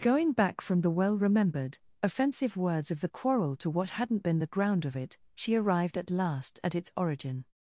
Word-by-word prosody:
Going 290 Hz, +7 st, +4 dB
back 215 Hz, -7 st, +2 dB
from 180 Hz, -3 st, +1 dB
the 175 Hz, -, +3 dB
well 190 Hz, +5 st, +2 dB
remembered, 195 Hz, -10 st, +2 dB, 0.2 s
offensive 255 Hz, +2 st, 0 dB
words 165 Hz, -4 st, 0 dB
of 165 Hz, -4 st, -4 dB
the 180 Hz, -, 0 dB
quarrel 210 Hz, -, 0 dB
to 165 Hz, -, -2 dB
what 180 Hz, +4 st, -1 dB
hadn't 230 Hz, -2 st, -1 dB
been 165 Hz, -2 st, +2 dB
the 160 Hz, -, -1 dB
ground 195 Hz, 0 st, +1 dB
of 140 Hz, -2 st, -5 dB
it, 130 Hz, 0 st, -7 dB, 0.2 s
she 225 Hz, -, 0 dB
arrived 185 Hz, -6 st, +2 dB
at 180 Hz, 0 st, -4 dB
last 175 Hz, -7 st, -2 dB
at 175 Hz, -1 st, -1 dB
its 175 Hz, 0 st, -4 dB
origin. 135 Hz, -7 st, -3 dB
180 Hz, 205 wpm, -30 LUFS, 160-205 Hz, 0.2 s, Going